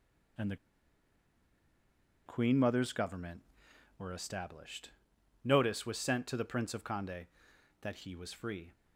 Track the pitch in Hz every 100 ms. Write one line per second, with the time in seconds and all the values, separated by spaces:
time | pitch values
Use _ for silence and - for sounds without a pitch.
0 | _ _ _ - 104 98 _ _ _ _
1 | _ _ _ _ _ _ _ _ _ _
2 | _ _ - - 117 135 123 123 123 -
3 | 98 95 87 85 _ - - - - _
4 | 95 90 - 101 85 78 71 - - -
5 | _ _ _ _ 123 139 117 101 117 110
6 | - 123 120 120 113 123 113 110 - 107
7 | 95 90 85 _ - - _ _ 104 95
8 | 95 87 90 - 117 95 85 _ _